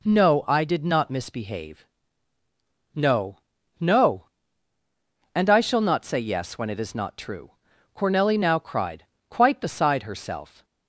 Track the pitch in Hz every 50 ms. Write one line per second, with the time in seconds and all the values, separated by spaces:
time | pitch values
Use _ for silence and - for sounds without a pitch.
0 | _ 214 214 214 196 170 147 147 - - 143 151 160 151 175 160 147 175 165 156
1 | 147 - 131 131 120 - - 123 107 101 107 87 78 78 76 _ _ _ _ _
2 | _ _ _ _ _ _ _ _ _ _ _ _ _ _ _ _ _ _ _ 151
3 | 147 143 127 110 98 98 - _ _ _ _ _ _ _ _ _ 165 170 196 247
4 | 254 156 98 92 _ _ _ _ _ _ _ _ _ _ _ _ _ _ _ _
5 | _ _ _ _ _ _ _ 175 185 202 208 226 233 - 247 226 220 190 156 120
6 | - - - 131 117 107 98 90 92 - - - 117 107 104 98 113 101 - 113
7 | 101 - _ - - - 104 85 62 - _ _ _ _ _ _ _ _ _ -
8 | 196 190 190 190 196 214 214 214 196 170 165 156 _ - - 120 95 85 80 80
9 | _ _ _ _ _ _ - - 120 - - _ - 175 - - 160 147 143 131
10 | 107 110 98 - - - 87 76 73 - _ - _ _ _ _ _